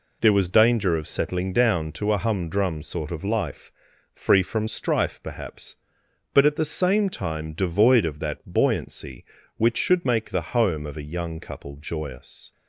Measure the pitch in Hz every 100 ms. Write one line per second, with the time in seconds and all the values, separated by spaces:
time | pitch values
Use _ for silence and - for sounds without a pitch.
0 | _ _ 113 101 90 107 117 117 95 80
1 | 78 - 82 90 92 95 123 90 80 -
2 | 104 104 113 104 82 95 95 78 76 87
3 | 76 82 98 110 78 - - _ _ _
4 | _ _ - 98 90 113 107 - - 139
5 | 95 - - 78 71 - - - _ _
6 | _ _ _ 143 143 147 156 - 180 208
7 | 202 - 90 80 78 80 90 85 117 127
8 | 85 76 78 73 - 95 135 95 64 -
9 | 71 62 _ - _ _ 113 - - 180
10 | 139 117 - 92 - 120 107 78 76 73
11 | 73 85 85 82 - 71 71 71 - 80
12 | 73 62 - - - _